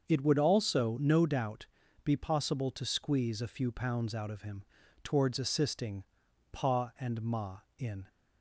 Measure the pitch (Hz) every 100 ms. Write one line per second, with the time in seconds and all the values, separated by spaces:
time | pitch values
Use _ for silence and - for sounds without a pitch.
0 | - 156 143 143 151 208 - 139 117 117
1 | 143 160 165 135 107 110 - _ _ _
2 | - 143 - 156 - 139 135 - 123 -
3 | - 139 120 107 117 - 123 - 123 120
4 | 113 113 107 104 107 98 - _ _ _
5 | - 147 135 123 123 - 143 - 113 98
6 | - _ _ _ _ - 139 123 120 -
7 | 123 113 113 113 101 95 _ _ 120 98
8 | 95 _ _ _